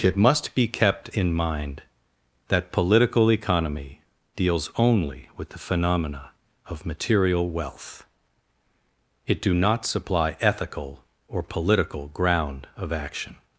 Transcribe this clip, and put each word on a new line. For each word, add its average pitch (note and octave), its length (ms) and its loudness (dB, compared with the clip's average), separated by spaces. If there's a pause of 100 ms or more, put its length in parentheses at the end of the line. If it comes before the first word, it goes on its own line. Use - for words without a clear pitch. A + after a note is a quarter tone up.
It F#2+ 140 2
must B2 380 2
be A#2+ 120 2
kept - 420 0
in F2+ 220 2
mind D#2 520 -2 (640)
that F2+ 240 0
Political A2 580 4
Economy D#2+ 680 -2 (360)
deals F2 420 0
only F#2+ 580 2
with E2+ 140 -10
the - 80 -18
phenomena E2+ 720 -2 (340)
of D#2+ 200 -10
material F2+ 640 0
wealth; - 560 -8 (1200)
it - 140 0
do F#2 120 2
not G2+ 320 2
supply E2 540 -2
ethical D2+ 640 -4 (240)
or F2 160 -4
political E2+ 640 0
ground D#2 580 -2 (120)
of E2 160 -6
action. - 420 -8 (220)